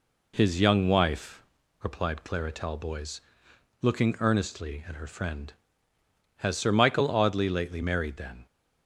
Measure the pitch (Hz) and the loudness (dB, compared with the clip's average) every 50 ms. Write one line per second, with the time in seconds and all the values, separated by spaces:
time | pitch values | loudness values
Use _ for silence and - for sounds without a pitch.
0 | _ _ _ _ _ _ - - 110 95 85 90 101 104 104 101 92 92 95 95 | _ _ _ _ _ _ 2 2 2 2 4 4 4 4 6 4 4 4 4 4
1 | 87 80 76 - - - - - _ _ _ _ _ _ _ _ - - - - | 4 4 0 -4 -8 -18 -20 -20 _ _ _ _ _ _ _ _ -10 -10 -6 -4
2 | 90 82 80 - _ - 98 85 80 80 78 - - 80 78 76 82 80 78 76 | -4 -4 -4 -6 _ -6 -6 -4 -4 -6 -8 -8 -8 -8 -8 -8 -8 -8 -8 -8
3 | 73 76 - - _ _ _ _ _ _ - _ _ _ _ _ - 123 117 - | -8 -12 -14 -16 _ _ _ _ _ _ -20 _ _ _ _ _ 0 0 2 2
4 | 120 113 110 - 113 110 110 104 90 - - - 82 76 73 73 78 85 78 76 | 0 0 0 2 2 2 2 2 0 -2 -8 -10 -10 -10 -10 -10 -12 -12 -12 -12
5 | 78 73 - - 98 85 78 73 69 73 - _ _ _ _ _ _ _ _ _ | -12 -14 -8 -6 -6 -6 -6 -8 -12 -14 -16 _ _ _ _ _ _ _ _ _
6 | _ _ _ _ _ _ _ _ - 101 92 - - 113 101 107 120 131 - - | _ _ _ _ _ _ _ _ -4 -4 -2 0 0 2 4 6 6 6 4 2
7 | 107 107 113 113 107 107 98 98 98 95 90 87 87 87 90 87 80 87 87 87 | 0 2 2 2 2 2 2 0 0 0 0 -2 -4 -4 -6 -6 -2 -2 -2 -2
8 | 80 76 69 - - - 62 60 60 _ _ _ _ _ _ _ _ | -2 -4 -8 -10 -14 -14 -14 -18 -20 _ _ _ _ _ _ _ _